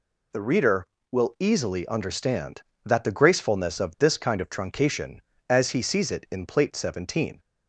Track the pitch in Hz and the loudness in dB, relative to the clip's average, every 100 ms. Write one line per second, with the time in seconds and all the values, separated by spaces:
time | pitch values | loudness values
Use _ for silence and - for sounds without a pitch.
0 | _ _ _ 101 104 196 127 95 - _ | _ _ _ -6 0 4 4 2 -2 _
1 | _ 123 120 _ 196 220 113 92 - 113 | _ 0 0 _ 0 2 0 -4 -2 -4
2 | 95 - 131 113 69 - _ _ 110 117 | -4 -4 -2 -2 -6 -12 _ _ 0 0
3 | 117 95 151 180 - 98 87 - 92 - | 0 4 6 6 0 0 -2 -2 -6 2
4 | 156 - - 104 87 - 95 - 143 - | 2 2 -2 -2 -4 -6 -8 -2 -2 -2
5 | 69 - _ _ - 127 127 135 - 196 | -10 -12 _ _ 0 2 2 -2 -2 -2
6 | 175 85 - 95 92 - 147 - 90 87 | -2 -6 -6 -10 -2 0 0 -2 -6 -6
7 | 92 - 127 95 _ _ | -6 -4 -4 -8 _ _